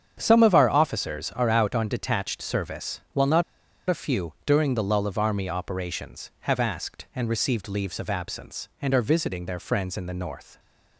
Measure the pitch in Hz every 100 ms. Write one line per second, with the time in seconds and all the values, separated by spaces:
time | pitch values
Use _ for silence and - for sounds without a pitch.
0 | _ - - 233 226 175 123 123 160 90
1 | - 76 - - 120 113 110 120 107 117
2 | - 110 98 - - 107 80 78 - -
3 | _ 139 139 160 175 _ _ _ - 175
4 | - 113 85 - - 147 147 117 98 104
5 | 101 101 107 104 92 87 - 92 90 -
6 | 69 62 - _ - 127 117 85 - -
7 | - 131 117 113 - 117 - 101 98 -
8 | 98 95 85 - - - - _ 139 131
9 | 110 160 135 90 87 90 - 110 92 98
10 | 90 90 87 67 - - _ _ _